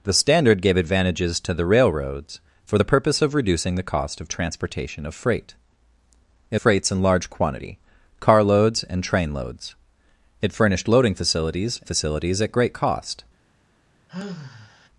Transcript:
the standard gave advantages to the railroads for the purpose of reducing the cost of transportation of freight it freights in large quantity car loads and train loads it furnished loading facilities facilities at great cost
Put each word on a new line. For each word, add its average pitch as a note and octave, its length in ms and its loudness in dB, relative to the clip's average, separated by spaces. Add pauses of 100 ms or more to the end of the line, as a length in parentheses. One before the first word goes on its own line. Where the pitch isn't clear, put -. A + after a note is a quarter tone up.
the G2+ 100 -2
standard A#2+ 500 4
gave F#2+ 140 4
advantages F2+ 640 0
to - 120 -6
the E2+ 120 -2
railroads D#2 760 0 (240)
for G#2+ 160 0
the G2+ 80 4
purpose C#3 360 0
of D3 140 0
reducing F#2 400 0
the F2+ 80 -2
cost - 380 -6
of E2 80 -12
transportation D#2 760 -8
of D2+ 80 -8
freight - 420 -4 (960)
it A2 100 -2
freights G#2 360 2
in F#2+ 120 0
large F#2 260 2
quantity - 500 -6 (420)
car G#2+ 220 6
loads G#2 420 2
and F2+ 200 -6
train D#2+ 300 -2
loads B1 420 -10 (640)
it G#2+ 120 -2
furnished G2+ 360 2
loading A2+ 260 4
facilities E2+ 680 -4
facilities E2+ 580 -4
at G#2+ 120 -2
great B2 200 0
cost - 520 -6 (1700)